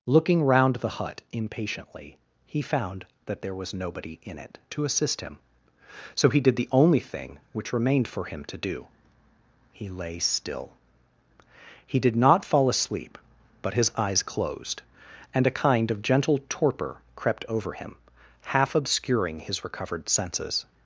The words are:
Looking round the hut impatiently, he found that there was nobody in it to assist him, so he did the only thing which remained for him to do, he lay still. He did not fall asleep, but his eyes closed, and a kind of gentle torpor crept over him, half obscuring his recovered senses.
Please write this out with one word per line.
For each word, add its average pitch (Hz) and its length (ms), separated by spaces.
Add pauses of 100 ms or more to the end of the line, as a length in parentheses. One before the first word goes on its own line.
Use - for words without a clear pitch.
Looking 160 360
round 131 340
the - 200
hut - 240 (100)
impatiently, 107 840 (300)
he 147 160
found 95 420 (220)
that 101 160
there 95 100
was 95 200
nobody 82 500
in 80 160
it - 180 (140)
to 147 140
assist - 360
him, 76 160 (800)
so - 140
he 131 100
did 127 160
the 123 160
only 143 280
thing 67 380 (160)
which 107 200
remained 127 340
for 92 180
him 73 200
to - 120
do, 80 300 (840)
he 101 180
lay 87 280
still. 67 540 (1120)
He - 140
did 117 160
not 135 300
fall 139 220
asleep, - 500 (440)
but 95 140
his 117 200
eyes 101 280
closed, - 580 (540)
and 127 100
a 120 60
kind 117 400
of 104 100
gentle 139 380 (100)
torpor - 520 (140)
crept - 320
over 107 260
him, - 220 (480)
half 139 300
obscuring 107 680
his - 220
recovered 87 460
senses. - 560 (200)